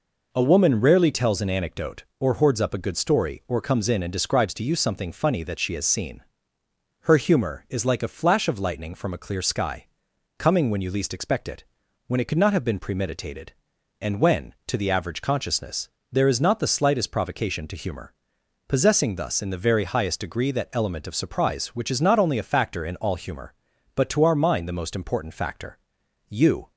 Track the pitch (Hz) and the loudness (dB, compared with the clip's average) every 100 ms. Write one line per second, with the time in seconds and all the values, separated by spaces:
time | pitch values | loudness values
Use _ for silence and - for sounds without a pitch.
0 | _ _ _ 131 127 185 156 113 127 180 | _ _ _ 0 4 6 6 6 6 6
1 | 165 - 123 95 98 95 85 - 73 - | 6 2 0 2 0 -2 -4 -6 -8 -10
2 | _ _ 131 120 147 113 98 101 95 - | _ _ -2 4 4 4 0 0 -4 -4
3 | - 143 82 69 - 120 - 127 101 107 | 2 2 2 -6 -4 -4 0 0 2 0
4 | 87 92 - 131 107 - 113 165 123 98 | -2 -4 0 2 0 -2 -4 0 -2 -2
5 | 90 - 151 104 82 82 - 82 - - | -8 -2 -2 -2 -4 -6 -4 -4 -2 -2
6 | 76 - _ _ _ _ _ _ _ _ | -4 -10 _ _ _ _ _ _ _ _
7 | - 156 - 156 90 67 _ 123 120 123 | 4 4 6 2 2 -6 _ -4 -2 -2
8 | - - 165 208 - 107 95 73 80 90 | -4 0 2 2 0 -2 -4 -4 -8 -8
9 | 95 90 - 95 - - 82 62 _ _ | -8 -8 -6 -4 -2 -2 -4 -6 _ _
10 | _ _ _ _ 156 185 131 101 92 101 | _ _ _ _ 2 4 2 0 -2 -4
11 | 95 92 - 135 - - _ _ _ _ | -4 -8 -4 -4 -4 -12 _ _ _ _
12 | _ 127 120 156 202 196 120 101 - 95 | _ -2 0 2 2 2 0 -4 -4 -4
13 | 92 - 82 71 80 _ _ _ _ _ | -4 -6 -10 -10 -16 _ _ _ _ _
14 | 104 101 165 101 60 _ - 107 98 92 | -4 2 2 2 -4 _ -6 -2 2 0
15 | 85 80 - 139 - - - - - _ | 0 -6 -2 -2 -2 -6 -6 -10 -10 _
16 | _ 127 135 117 165 226 - - 143 139 | _ 2 2 4 2 2 -2 2 2 2
17 | 101 110 92 - 104 - 78 87 92 65 | -2 -2 -4 -4 -4 -4 -8 -8 -8 -8
18 | 53 _ _ _ _ _ _ 131 185 208 | -14 _ _ _ _ _ _ 4 4 4
19 | 131 87 67 - 98 92 110 113 95 127 | 0 -2 -4 -4 -4 0 2 2 2 0
20 | 98 - 87 113 135 123 - 123 104 82 | -2 -4 -6 -2 -2 -2 -4 -2 -2 -4
21 | 78 - - - 147 71 - 117 110 123 | -6 -8 -6 -2 -2 -2 -6 -6 -4 0
22 | 170 226 175 123 - 139 113 87 80 90 | 4 4 4 0 0 0 0 -4 -6 -2
23 | 107 90 - 71 58 _ _ _ _ - | -2 -2 -6 -10 -12 _ _ _ _ -2
24 | 131 147 160 156 160 120 85 87 82 98 | 0 4 4 4 2 2 -2 -4 -4 -6
25 | - 113 78 - 78 - - - _ _ | -4 -4 -6 -6 -6 -6 -16 -16 _ _
26 | _ _ _ 107 151 78 - | _ _ _ 2 2 2 -6